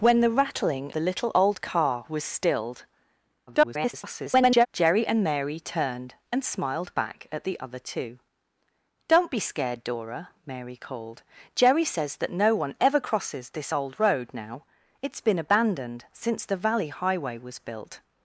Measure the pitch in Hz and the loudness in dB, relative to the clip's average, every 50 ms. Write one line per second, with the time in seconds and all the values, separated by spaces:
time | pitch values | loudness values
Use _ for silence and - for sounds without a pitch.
0 | 214 233 240 240 233 233 226 254 277 277 - - - 170 139 131 135 143 - 156 | 6 6 6 6 4 4 4 2 0 0 -2 -2 0 0 0 -2 -6 -4 -4 -2
1 | 160 180 185 - - 233 - - 190 202 202 - - - - 175 156 139 123 120 | -2 -2 -2 -2 -4 0 2 4 4 4 2 -2 -10 -2 0 2 2 2 0 -2
2 | 117 - 156 151 - - - - - 175 147 120 110 117 123 - - _ _ _ | -6 -6 -6 -6 -6 -6 -8 -2 0 0 0 0 -2 -6 -8 -12 -18 _ _ _
3 | _ _ _ _ _ _ _ _ _ - 117 302 302 240 233 247 - 240 - - | _ _ _ _ _ _ _ _ _ -2 2 2 2 2 2 -2 -2 -2 -4 -6
4 | - - - - - - - 262 254 254 247 240 240 _ - - 175 160 175 214 | -12 -12 -10 -8 -4 2 4 6 6 6 6 6 4 _ 2 2 2 4 4 2
5 | 233 - 226 226 202 160 147 143 139 143 151 160 _ - - 170 143 131 123 123 | 2 2 2 2 2 2 2 0 -2 -2 -4 -6 _ -4 -2 0 0 0 -2 -6
6 | 127 127 - _ _ _ - 269 262 - - - 147 135 135 156 180 - _ 143 | -8 -12 -14 _ _ _ -4 -4 -2 -4 -4 -4 -4 -2 -2 -4 -4 -4 _ -4
7 | 110 110 - _ - _ - 151 - 185 180 - 135 123 123 127 _ - - 165 | -4 -4 -8 _ -12 _ -10 -6 -4 -6 -6 -6 -8 -10 -10 -12 _ -8 -6 -6
8 | 131 113 123 123 _ _ _ _ _ _ _ _ _ _ _ _ _ _ _ _ | -6 -6 -10 -16 _ _ _ _ _ _ _ _ _ _ _ _ _ _ _ _
9 | _ - 320 349 359 - - 226 - - - - 135 123 123 120 _ - 123 117 | _ 4 4 4 6 4 -2 -4 -4 -4 -4 -2 -2 -2 -4 -4 _ -4 -4 -4
10 | 113 113 117 147 180 - _ _ _ 147 131 127 123 123 127 - - - 135 117 | -6 -8 -8 -10 -10 -12 _ _ _ -10 -10 -10 -10 -12 -12 -14 -10 -10 -10 -10
11 | 113 113 117 - _ _ _ - - - _ - 247 247 277 320 330 - - 170 | -8 -12 -14 -16 _ _ _ -20 -20 -10 _ 4 6 6 6 4 0 0 -2 -2
12 | 151 139 - _ - - - 180 202 220 226 185 151 139 - _ - 269 269 285 | -4 -4 -2 _ -6 -4 0 2 4 4 4 2 -2 -4 -2 _ 2 4 4 2
13 | - - - 202 - - - 135 127 - - 156 139 - 165 143 139 135 131 - | 0 0 -2 -2 -2 -4 -8 -10 -10 -8 -10 -8 -4 -2 -2 -2 -2 -4 -2 2
14 | 214 208 160 131 123 - - 120 107 110 117 139 _ _ _ _ _ _ _ _ | 2 2 2 2 -2 -6 -8 -10 -8 -8 -10 -12 _ _ _ _ _ _ _ _
15 | - 277 - - _ 226 190 170 156 _ 202 214 233 226 190 147 123 120 120 120 | -8 -8 -8 -2 _ 0 0 0 2 _ 2 4 4 2 0 -2 -6 -8 -10 -12
16 | - _ _ - - 233 233 226 - - 196 180 180 220 226 233 170 147 135 - | -14 _ _ -6 -4 -4 -4 -4 -2 -4 -4 -2 -2 -2 0 -2 -4 -4 -6 -4
17 | 180 185 190 180 147 127 120 117 123 123 123 - _ - 113 110 - - - - | -2 -2 -2 -2 -4 -6 -8 -8 -12 -12 -14 -12 _ -10 -10 -10 -10 -12 -16 -20
18 | _ _ _ _ | _ _ _ _